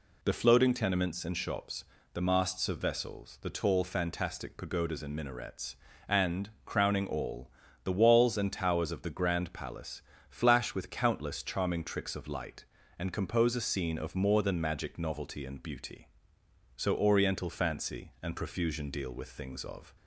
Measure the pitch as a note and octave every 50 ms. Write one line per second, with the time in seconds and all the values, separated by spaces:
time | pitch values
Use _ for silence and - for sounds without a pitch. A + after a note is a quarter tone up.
0 | _ _ _ _ _ G2+ F#2 - - A#2+ A#2 B2 B2+ B2+ A#2+ - A2+ F#2+ F#2 F2+
1 | F2+ F2+ E2 - - F2+ F2+ - - E2+ C#2+ G#1 - - - - - _ _ _
2 | _ _ _ F#2 F2+ F2+ F#2 F#2 F#2 - - - - - F2+ - - E2 D2 -
3 | - G#1 G1+ G#1+ A#1+ - - - - F2+ - - - G2+ F#2+ F#2 F#2 - - F#2
4 | F2 E2+ - - F#2+ E2+ - - - - - - F#2 D2+ - F2 E2+ D#2 D#2 D2
5 | D2 C#2+ D2 D#2 D2+ C2+ C2 A#1+ A1+ G#1+ - - - - - _ - - - -
6 | - - G2+ G2+ F#2+ F2 E2+ F#2 G2+ G#2+ - _ _ - - G#2 G2+ G2+ G2+ G2
7 | G2 - - D#2 C2+ A#1+ A#1 A#1+ C2 - - - - - - _ _ F#2+ F#2 F#2
8 | A2 A#2 A#2 A#2 B2 B2 G#2 G#2+ G2+ G2 - - F2+ F2+ F2 E2+ E2+ D2+ E2+ C#2
9 | - F2 D#2 - F2+ F2 F2 F2 F2 E2 - - D2 B1+ A1+ G#1+ - - - -
10 | _ _ - - - - - - - A#2+ A#2+ A#2+ A#2 - - F#2+ F2 - - -
11 | B2+ A#2+ G#2+ - D#2 D2 C#2+ - - - - G2 F#2 F2+ F2 E2+ E2 - - E2
12 | D2 - - D2+ C#2+ D2+ C#2+ C2+ A#1+ - - - - _ _ _ - _ - -
13 | F#2 F#2+ - G#2+ G2 - - A#2 A#2 A#2+ A#2 B2 - - - G2+ F2 E2 E2 D#2
14 | - D#2 - F#2 F#2+ G2+ G#2 G#2+ F#2 G2+ F#2 E2+ D#2+ D#2 D#2 D2 - D2 - -
15 | E2 D#2+ D2+ D2 D2 - - D2+ C2+ C2 C#2 C2 - D#2+ C#2+ B1 - - - -
16 | - - _ - _ _ _ _ _ _ _ _ _ _ _ - - G2+ G2 -
17 | G2+ G#2 G#2 G2+ G2 F#2+ F#2+ - F#2 E2+ - - F2+ E2 D#2 D2 - - - A#1
18 | - - - _ - E2+ E2 - E2 D#2 - F#2 E2+ E2 C#2+ D2+ D2 C#2+ C#2 D2
19 | C2+ B1+ B1 A#1+ C2+ - - - C#2 C2 C2 - - G1+ G1+ G1+ - - - _
20 | _